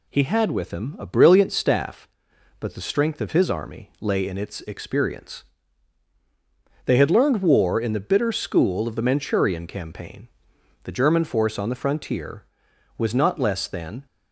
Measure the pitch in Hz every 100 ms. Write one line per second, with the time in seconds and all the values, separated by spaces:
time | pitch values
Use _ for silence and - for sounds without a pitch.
0 | _ 143 139 220 214 110 87 85 120 202
1 | 95 113 147 190 190 - - 107 - -
2 | - _ _ _ _ _ 104 110 - -
3 | 151 151 104 165 165 85 - 78 - _
4 | 107 98 95 95 104 - - 104 - 139
5 | 110 60 - - _ _ _ _ _ _
6 | _ _ _ _ _ _ _ _ - 127
7 | 139 196 294 220 180 123 92 104 117 107
8 | 98 196 233 - - 180 113 90 113 113
9 | 120 139 - 208 123 82 82 98 82 -
10 | 90 - 113 _ _ _ _ _ - 92
11 | 139 165 160 113 110 - 104 123 139 151
12 | - 98 78 92 _ _ _ _ _ -
13 | 113 120 165 - 120 92 - 90 82 117
14 | - _ _